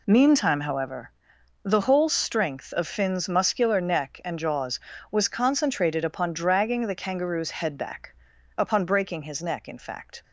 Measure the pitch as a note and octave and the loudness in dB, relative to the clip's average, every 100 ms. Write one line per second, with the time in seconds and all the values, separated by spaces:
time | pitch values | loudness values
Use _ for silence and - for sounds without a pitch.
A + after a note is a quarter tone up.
0 | - A3 C#4+ D4 F#3 D3 D3 C#3 C3+ C3 | 6 6 8 6 4 0 0 -2 -4 -8
1 | - _ _ _ _ _ G3+ G#3+ A3 C#4 | -12 _ _ _ _ _ 0 2 4 4
2 | D#4 - - A3+ E3+ C3+ - - E3 - | 4 0 -2 0 0 -4 -6 -6 -4 -2
3 | F#3+ F#3 E3+ F3+ F#3 - A#3 G3+ F3 E3+ | 0 0 0 0 0 0 2 2 2 0
4 | C3+ - F3+ E3 D#3+ D3 B2+ - - - | -2 -8 -8 -4 -2 -2 -4 -8 -12 -18
5 | - G#3 G3+ - B3+ C#4 D4 - E3+ D#3+ | -4 -2 -2 0 0 2 -2 0 0 0
6 | D#3+ - F3 E3 E3+ F#3 A3 A#3+ A3 F#3+ | -2 -2 -4 0 2 2 2 -2 -2 -4
7 | - F#3 F3+ E3+ D#3+ - D#3+ C#3+ - - | -4 -4 -2 -2 -4 -4 -6 -4 -8 -8
8 | - - - _ _ - F#3+ G#3+ F3 G3 | -16 -20 -20 _ _ -4 0 0 2 0
9 | G3 E3 D3 C#3+ E3+ C#3+ - B2 - F#2 | 0 -6 -8 -8 -4 -6 -8 -14 -12 -14
10 | - - _ | -14 -20 _